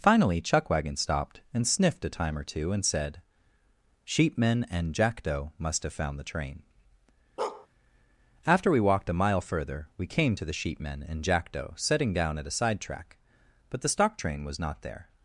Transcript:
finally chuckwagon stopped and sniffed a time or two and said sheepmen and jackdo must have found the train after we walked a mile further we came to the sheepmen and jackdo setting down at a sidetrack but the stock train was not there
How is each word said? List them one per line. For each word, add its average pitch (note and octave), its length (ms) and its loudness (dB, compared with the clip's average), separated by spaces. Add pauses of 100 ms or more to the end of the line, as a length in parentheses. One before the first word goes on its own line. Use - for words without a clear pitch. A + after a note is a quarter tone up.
finally D#3 400 6
chuckwagon D#2 560 2
stopped - 440 -2 (120)
and A#2+ 140 0
sniffed - 360 2
a - 60 -2
time D#2+ 260 -2
or D2 80 -6
two D#2 280 -4
and G2+ 120 0
said D2 380 -2 (840)
sheepmen A#2+ 680 2
and E2+ 260 -2
jackdo D2+ 640 0
must D#2+ 240 -2
have D2+ 100 -6
found D2 240 -4
the C#2 60 -10
train C#2+ 400 -8 (1800)
after F3+ 240 4
we C#3 100 6
walked G2 300 4
a F2 100 0
mile G2 220 2
further D2 460 -6 (100)
we F#2 80 -4
came C3+ 300 0
to - 100 -4
the D#2+ 80 -6
sheepmen C#2+ 560 -6
and D#2+ 160 -6
jackdo E2 560 0
setting D3 320 0
down D#2+ 260 0
at D2 80 -8
a D2 120 -8
sidetrack G#2+ 600 -4 (520)
but B2+ 100 -6
the D3+ 80 -4
stock G#3+ 300 0
train D2 260 -4
was D2 160 -8
not D#2 220 -6
there - 260 -14 (160)